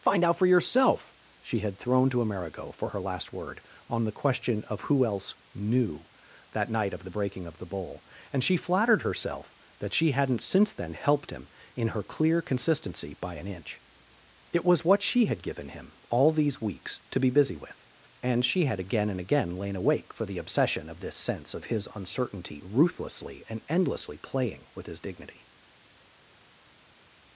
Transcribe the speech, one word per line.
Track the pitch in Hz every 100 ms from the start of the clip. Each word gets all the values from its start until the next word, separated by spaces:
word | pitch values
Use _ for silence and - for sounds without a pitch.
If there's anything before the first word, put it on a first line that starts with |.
"Find | 247 196
out | 170 170
for | 180
yourself!" | 180 - 254 262 104 - - - -
she | - 113
had | 104 95
thrown | 120 127 131
to | 127
Amerigo, | 110 98 85 - 78
for | - 113
her | 101
last | 95 92 -
word, | 95 76 - - - -
on | 117
the | 110
question | - 139 127 - 110
of | - 107
who | - 143
else | 120 101 - - -
"knew," | 98 101 127 110 76 - - - - -
that | 110 104
night | 110 101
of | 92
the | 95
breaking | 101 101 98
of | 87 82
the | 85
Bowl; | 98 82 69 - - -
and | 139
she | - 185
flattered | - 185 240 190
herself | 107 90 - 71 - - - -
that | 101
she | - 165
hadn't | 120 135 120
since | - 190 107
then | - 82
helped | 82 - 143 -
him, | 64 65 - -
in | - 113
her | 90
clear | - - 160 170
consistency, | - 127 - 156 98 82 76 73
by | 92
an | 82
inch. | 92 87 - - - - - - _ _ _
It | 170
was | 175 175
what | 165 202
she | - 247
had | 185 95
given | 87 78 71
him, | 78 69 - -
all | 120 147
these | 156 147 131
weeks, | 110 65 - - _
to | -
be | 127
busy | 135 135
with, | 78 67 - - - - -
and | 123 120
she | 123 185
had | 147 98
again | 92 113 104
and | 92
again | 92 143 87
lain | 90 101
awake | 98 110 156 -
for | -
the | 101 92
obsession | 82 - 127 - 78
of | 82
this | 92
sense | - - 92 71
of | 87
his | - 113 -
uncertainty | 104 92 - 123 98 - 76
ruthlessly | 92 110 165 - 73 - 73 69 -
and | 110 -
endlessly | 170 160 82 - 76
playing | - 135 127 - -
with | - 90
his | 82
dignity. | 98 87 73 - - - - _ _ - - _ _ - - - - - - - - _ -